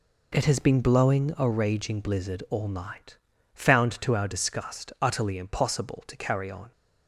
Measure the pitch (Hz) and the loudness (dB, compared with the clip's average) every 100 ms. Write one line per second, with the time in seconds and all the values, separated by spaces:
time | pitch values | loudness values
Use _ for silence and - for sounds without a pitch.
0 | _ _ _ 147 151 127 143 135 123 127 | _ _ _ 0 2 4 4 4 6 6
1 | 131 139 139 160 127 110 107 107 - 107 | 6 4 2 0 0 2 0 0 -2 -4
2 | 104 98 92 92 - 113 104 92 95 - | -2 -2 -4 -8 -4 -4 -4 -6 -8 -14
3 | - - _ _ _ - - 127 120 - | -18 -20 _ _ _ -2 4 4 4 0
4 | - 110 101 95 - - - - - - | -2 0 -2 -4 -6 -6 -10 -14 -16 -4
5 | 127 - 107 92 92 - 127 - - - | -2 0 -4 -4 -8 -2 -2 -2 -8 -12
6 | - - - 104 95 95 113 _ _ _ | -14 -12 -4 -4 -4 -10 -16 _ _ _